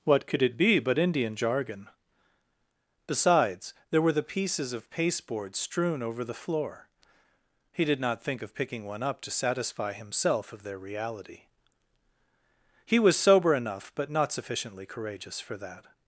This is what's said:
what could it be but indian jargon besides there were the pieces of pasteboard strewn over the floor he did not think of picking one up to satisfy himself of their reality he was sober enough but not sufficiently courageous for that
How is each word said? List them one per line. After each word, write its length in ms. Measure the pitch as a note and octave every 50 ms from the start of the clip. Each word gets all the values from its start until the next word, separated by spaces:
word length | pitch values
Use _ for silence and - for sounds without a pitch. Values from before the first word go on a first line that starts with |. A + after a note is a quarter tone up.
| _
what 220 | D#3+ C#3+ C#3 -
could 160 | - - C3+
it 160 | C3 B2 A#2+
be 220 | A#2 F3 A3+ G#3+ D3+
but 180 | A#2 C3 B2
indian 380 | C#3+ F3 F3+ E3 C#3+ A#2+ A2 A2
jargon 520 | G#2 B2 A2+ A#2+ C#3 C3 - G#2 G2 G2+ - _ _ _ _ _ _ _ _ _ _ _ _ _ _ _ _ _ _ _ _ _ _ _
besides 680 | - D3+ - - F3+ F3 D#3+ B2+ G#2 F2+ F#2 - - - _ _ _
there 100 | - D#3+
were 120 | D#3+ E3 D3+
the 100 | D3 C#3
pieces 500 | - - F#3+ G3 F#3 - - C#3+ B2 B2
of 160 | A2+ - _
pasteboard 680 | - - E3 F3 E3+ - - - A#2+ G#2+ G2+ G2 -
strewn 460 | - - - - F3 F3 F3 D#3+ C3+
over 220 | A#2+ A#2 A2+ A#2+ A#2+
the 100 | A2+ -
floor 540 | - - - E3 D#3 C#3+ G#2 - - - _ _ _ _ _ _ _ _ _ _ _ _ _ _ _ _ _ _
he 120 | - E3+
did 140 | D3+ D3 C3
not 240 | C3 B2 A#2 - -
think 180 | - C3+ A2+
of 140 | A#2 G#2 _
picking 300 | - C3+ - B2+ A#2 G#2
one 180 | G2+ G#2 G#2+ B2
up 180 | C#3 C3+ _
to 100 | - -
satisfy 600 | - - - B2 B2 B2+ A#2+ - - - G#2+ G2+ G2+
himself 600 | G#2 A2 G2+ - - - F3+ C#3 A2 G#2 - -
of 100 | G#2 G2
their 160 | G2+ G2 F#2+
reality 640 | F#2+ G2 G#2 G#2 A2 A#2 A2+ G#2 - - E2+ - _ _ _ _ _ _ _ _ _ _ _ _ _ _ _ _ _ _ _ _ _ _ _ _ _ _ _ _ _
he 140 | - A3+ A#3
was 160 | A3 F#3+ E3
sober 380 | - - G3+ G3 F#3+ F3 E3+ D3+
enough 380 | B2+ A#2+ G#2+ G2 G2 - - _
but 160 | - C#3+ D3
not 220 | D3+ D#3 D3 C3+
sufficiently 540 | - - - - A#2+ - - A#2 G2 F#2+ F#2+
courageous 540 | - - A#2+ A2 A2 G2+ F#2+ - G2 - -
for 180 | - - A2+
that 320 | F#2+ G2+ F2+ F2+ G2 - - _ _ _